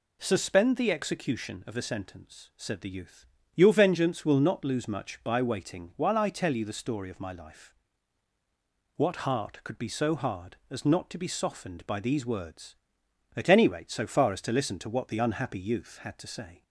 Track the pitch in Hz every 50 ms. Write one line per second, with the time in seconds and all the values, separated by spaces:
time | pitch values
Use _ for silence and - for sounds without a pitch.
0 | _ _ _ _ - - 196 185 - - - 190 214 254 254 - 247 214 175 147
1 | - - 175 - - - 120 101 - - 98 90 - - 110 120 - - 123 107
2 | 95 - - 95 90 _ - - - - _ _ - - 110 92 - 98 92 92
3 | 90 - - - - _ _ _ _ _ _ - 175 214 - 214 208 190 175 165
4 | 170 170 170 - - 156 143 135 139 175 196 - - 139 131 123 110 - 101 98
5 | - - - - _ 120 113 123 127 117 110 95 - - - 90 87 87 _ -
6 | 147 185 226 220 214 202 180 - 180 170 135 113 107 104 107 - - - 117 104
7 | 95 92 90 - 101 92 92 82 80 78 - - - - _ _ _ _ _ _
8 | _ _ _ _ _ _ _ _ _ _ _ _ _ _ _ _ _ _ _ -
9 | 139 175 175 - - 139 131 117 104 - - - _ - 117 _ 120 107 - -
10 | 151 151 160 131 131 131 101 87 87 92 - _ _ _ 139 131 - 147 156 185
11 | - _ - 175 180 160 - - - 156 - - - 95 90 82 - - 104 101
12 | 101 120 143 151 117 120 117 101 87 80 - - - - - _ _ _ _ _
13 | _ _ _ _ _ _ - 117 110 - 185 220 220 147 87 82 85 - - -
14 | 113 - - 147 135 110 95 - - - 117 139 139 - 101 85 - 113 107 127
15 | - - 113 107 120 117 98 - 131 - - 98 92 104 120 95 - - - -
16 | - 110 - - - - - - 113 90 87 - _ _